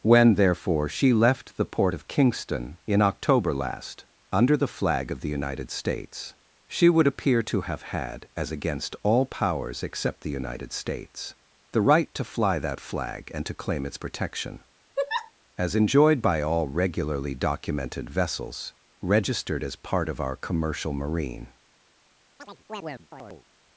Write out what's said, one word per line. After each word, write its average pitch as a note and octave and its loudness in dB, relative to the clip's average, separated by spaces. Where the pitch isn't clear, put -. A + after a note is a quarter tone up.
When, A#2 8
therefore, F2 2
she C3 2
left A#2 2
the G#2+ 0
port F#2 0
of D#2+ -8
Kingston, D#2+ 0
in G2+ 4
October G2 2
last, - -6
under B2 6
the C3+ 0
flag D2 0
of C2+ -6
the D2+ -4
United C#2 -4
States, - -6
she - 4
would E3 6
appear C3 2
to G2 0
have D#2 -4
had, B1 -6
as D2+ -4
against D2+ -4
all A#2+ 4
powers C#2 -4
except - -6
the D#2 -4
United B1 -6
States, - -8
the A2+ 4
right D3 4
to C3 -4
fly G2 0
that C#2 -4
flag A#1 -6
and D#2 -4
to - -6
claim D2+ -4
its C#2 -8
protection, - -8
as F#2 0
enjoyed C#3 6
by E2+ 2
all D#2 0
regularly D2+ -2
documented C#2 -4
vessels C#2+ -6
registered F#2+ 0
as C#2 -6
part F2 -2
of D2+ -6
our C2+ -4
commercial D#2+ -2
marine. C#2 -4